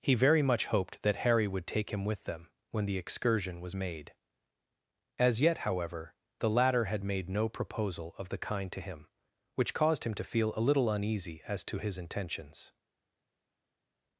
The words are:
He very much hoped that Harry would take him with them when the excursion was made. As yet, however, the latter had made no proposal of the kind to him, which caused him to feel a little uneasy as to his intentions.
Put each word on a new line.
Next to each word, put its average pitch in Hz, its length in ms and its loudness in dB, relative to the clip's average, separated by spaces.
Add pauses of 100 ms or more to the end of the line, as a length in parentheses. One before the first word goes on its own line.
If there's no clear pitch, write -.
He 135 140 4
very 139 260 6
much 131 240 2
hoped - 380 0
that 104 140 2
Harry 117 300 4
would 95 200 -2
take - 240 -2
him 98 160 -2
with 107 180 -2
them 82 240 -8 (240)
when 104 140 0
the 98 120 -2
excursion 92 640 0
was 90 160 -6
made. 87 400 -6 (1040)
As 123 240 4
yet, 160 180 4
however, 85 540 -4 (260)
the 110 120 2
latter 123 340 4
had 101 180 -2
made 98 280 -2
no 104 180 2
proposal 92 720 -4
of 95 100 -6
the 95 100 -4
kind 98 360 -4
to 90 80 -6
him, 80 260 -10 (460)
which - 200 0
caused 156 300 2
him 110 120 -2
to 101 80 -4
feel 110 300 0
a 113 120 0
little 135 240 4
uneasy 101 580 -2
as 101 160 -4
to - 140 -4
his 95 200 -4
intentions. 85 720 -8 (1500)